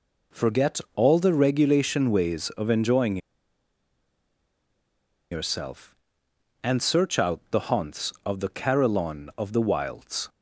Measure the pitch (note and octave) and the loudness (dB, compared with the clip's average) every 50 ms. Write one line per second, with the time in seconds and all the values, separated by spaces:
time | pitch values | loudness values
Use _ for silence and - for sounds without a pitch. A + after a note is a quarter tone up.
0 | _ _ _ _ _ _ _ - A#2+ A2+ G#2+ - C3+ D3+ - - - _ _ - | _ _ _ _ _ _ _ 0 0 0 2 2 0 0 -2 -6 -14 _ _ 4
1 | A2+ C3+ D#3 E3+ E3+ F#3+ E3+ C#3+ C#3+ C#3 C#3 D3 D3+ C#3 D3 C#3+ C3+ - - D3+ | 4 6 6 6 4 2 4 4 4 4 4 2 4 4 4 2 2 0 0 0
2 | C3+ B2 G#2 G2 F2 E2+ E2+ D#2 - - - - G#2+ A2 A#2 A2 A2 A2+ B2 C3 | 0 2 2 2 2 0 -2 -4 -8 -10 -6 -6 -2 0 2 2 2 2 2 2
3 | B2+ G#2+ G2 F#2 _ _ _ _ _ _ _ _ _ _ _ _ _ _ _ _ | 2 0 -2 -6 _ _ _ _ _ _ _ _ _ _ _ _ _ _ _ _
4 | _ _ _ _ _ _ _ _ _ _ _ _ _ _ _ _ _ _ _ _ | _ _ _ _ _ _ _ _ _ _ _ _ _ _ _ _ _ _ _ _
5 | _ _ _ _ _ _ E2+ D#2+ - - - F2+ D2+ C2 B1 - - _ _ _ | _ _ _ _ _ _ -8 -8 -6 -6 -6 -6 -8 -10 -12 -16 -20 _ _ _
6 | _ _ _ _ _ _ _ _ _ _ _ _ - B2 C3 B2 - - - E3 | _ _ _ _ _ _ _ _ _ _ _ _ -2 -2 0 0 0 0 0 0
7 | F#3+ F3+ - - G2 F2 E2+ - _ _ - G#2+ - - B2 G#2+ E2 D2+ - - | 0 0 0 0 0 0 -2 -6 _ _ -2 -2 0 0 -2 -2 -2 -6 -10 -10
8 | - - - _ _ G2 G2+ F#2+ G2 F#2+ _ - - C3 C3 C#3+ C3+ A#2 G#2 G2 | -10 -10 -10 _ _ -6 -4 -4 -4 -6 _ -4 -2 0 2 2 2 2 0 0
9 | E2+ D#2+ D2+ D2 C#2+ D2 - - G#2+ G2 G#2+ A#2 A#2 G#2 F2 D2 C#2+ C2+ A#1+ A1 | -2 -4 -8 -10 -14 -16 -10 -8 -8 -4 -2 -2 0 0 0 -2 -2 -6 -10 -14
10 | - _ - - - - _ _ | -16 _ -10 -10 -10 -10 _ _